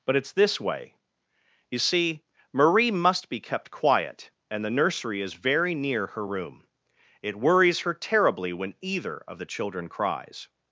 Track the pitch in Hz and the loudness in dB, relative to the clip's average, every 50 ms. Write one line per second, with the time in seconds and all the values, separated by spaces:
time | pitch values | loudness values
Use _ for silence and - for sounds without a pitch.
0 | _ - 131 139 131 - - 190 208 202 - - 110 92 76 67 64 65 _ _ | _ 2 0 0 0 0 2 4 4 4 2 -2 -4 -4 -4 -4 -8 -14 _ _
1 | _ _ _ _ _ _ _ _ _ _ _ _ _ _ 127 120 - - 180 175 | _ _ _ _ _ _ _ _ _ _ _ _ _ _ -4 -2 -2 0 0 0
2 | 170 170 156 151 _ _ _ _ _ _ - 127 147 165 180 220 240 240 208 175 | 0 0 -4 -6 _ _ _ _ _ _ 2 4 6 6 6 6 4 2 0 2
3 | 175 180 185 - - _ 131 107 - - 131 113 - - - - - 147 127 101 | 2 2 2 2 -6 _ -10 -10 -6 -4 -6 -6 -6 -10 -8 0 2 4 4 4
4 | 82 67 - - - - _ _ _ _ 107 107 107 107 117 135 156 185 175 - | 2 -2 -10 -16 -20 -20 _ _ _ _ -6 -4 -4 -2 0 0 0 0 0 -4
5 | - 117 104 98 98 95 - - - 131 139 160 175 180 175 143 139 139 127 110 | -6 -6 -6 -4 -6 -8 -8 -4 -2 0 0 0 0 -2 -4 -4 -4 -2 -2 -2
6 | 98 - - 110 104 98 101 95 87 73 67 62 _ _ _ _ _ _ _ _ | -4 -4 -6 -8 -6 -4 -4 -6 -6 -8 -12 -18 _ _ _ _ _ _ _ _
7 | _ _ _ _ - 104 98 104 117 151 180 185 185 175 160 - - 175 165 _ | _ _ _ _ -8 -8 -6 0 2 4 6 6 6 4 2 0 -4 -4 -6 _
8 | - - 220 220 190 135 98 90 92 90 87 87 95 101 - _ - 190 196 180 | -4 0 2 4 4 4 2 2 -4 -4 -4 -4 -6 -8 -8 _ -8 -6 -6 -4
9 | 104 90 73 - - - 90 87 90 - - - 110 101 90 90 85 82 - - | -4 -6 -8 -8 -12 -14 -12 -10 -10 -10 -6 -6 -6 -4 -4 -6 -8 -8 -4 -2
10 | 107 95 82 65 - - - - - _ _ _ _ _ | -2 0 -2 -4 -8 -14 -16 -18 -18 _ _ _ _ _